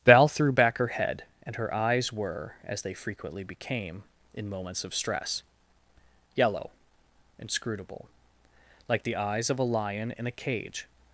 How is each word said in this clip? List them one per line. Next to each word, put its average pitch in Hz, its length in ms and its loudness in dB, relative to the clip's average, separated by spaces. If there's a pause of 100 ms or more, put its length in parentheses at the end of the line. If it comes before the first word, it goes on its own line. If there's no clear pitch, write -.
Val 127 220 12
threw 147 240 2
back 120 280 4
her 120 100 0
head, - 360 -4 (220)
and - 100 -8
her - 180 -4
eyes 117 380 0
were 92 420 -6 (100)
as - 180 -6
they 95 120 -6
frequently 95 500 -8
became 95 600 -8 (300)
in 104 160 -8
moments 92 340 -8
of 92 100 -10
stress - 480 -4 (920)
yellow, 107 360 2 (680)
inscrutable, - 720 -6 (800)
like 113 160 2
the 113 120 -2
eyes 104 340 0
of 131 100 0
a 131 40 2
lion 110 540 0
in 120 80 -6
a 120 60 -2
cage. - 560 -6 (260)